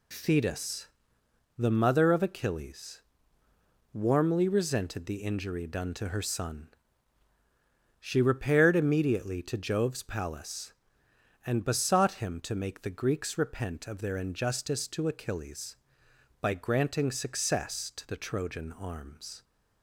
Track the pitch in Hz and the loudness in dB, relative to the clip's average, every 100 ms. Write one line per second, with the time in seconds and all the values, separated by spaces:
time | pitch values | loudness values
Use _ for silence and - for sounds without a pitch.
0 | _ - - 156 113 - - - - _ | _ -4 2 4 2 -4 -8 -10 -12 _
1 | _ _ _ _ _ - 117 110 117 131 | _ _ _ _ _ -2 2 4 6 6
2 | 160 170 185 - 110 80 69 - - - | 6 6 2 0 -4 -4 -8 -14 -16 -18
3 | _ _ _ _ _ _ _ _ _ 110 | _ _ _ _ _ _ _ _ _ -2
4 | 113 139 160 170 185 196 165 127 90 - | 2 4 4 4 4 2 2 0 0 -6
5 | 85 101 104 101 98 87 82 92 90 87 | -6 -4 -2 -2 -2 -4 -4 -4 -4 -4
6 | 98 104 92 - 85 78 78 _ _ _ | -4 -2 -2 -4 -4 -6 -14 _ _ _
7 | _ _ _ _ _ _ _ _ _ _ | _ _ _ _ _ _ _ _ _ _
8 | - 131 127 131 131 147 160 175 147 151 | 0 4 4 4 4 8 8 8 4 4
9 | 147 107 98 90 - 104 95 104 120 131 | 4 2 0 -6 -4 -6 0 2 2 -2
10 | - 110 90 76 - - - _ _ _ | -6 -4 -4 -6 -10 -12 -12 _ _ _
11 | _ _ _ _ - 120 104 120 - 185 | _ _ _ _ -2 0 2 0 4 4
12 | 190 - 101 85 - 101 98 - 101 90 | 4 2 -6 -6 -4 -4 -4 -6 -10 -2
13 | 123 151 - - 156 - 110 82 - 98 | 0 0 -4 -4 -4 -2 -6 -6 -10 -6
14 | 104 95 92 90 123 123 - 135 - - | -4 -2 -4 -2 -2 -2 -4 -4 -4 -4
15 | 156 156 - 90 71 69 - - _ _ | -4 -4 -6 -6 -6 -12 -14 -16 _ _
16 | _ _ _ _ 104 95 - 120 143 - | _ _ _ _ -2 -2 0 2 2 0
17 | 143 127 131 - - 110 - - - - | -2 -2 -6 -4 0 -2 -2 -8 -10 -12
18 | - - - 104 90 85 80 - 95 82 | -12 -10 -6 -4 -4 -6 -10 -8 -8 -8
19 | 69 73 - - _ _ _ _ | -12 -16 -16 -16 _ _ _ _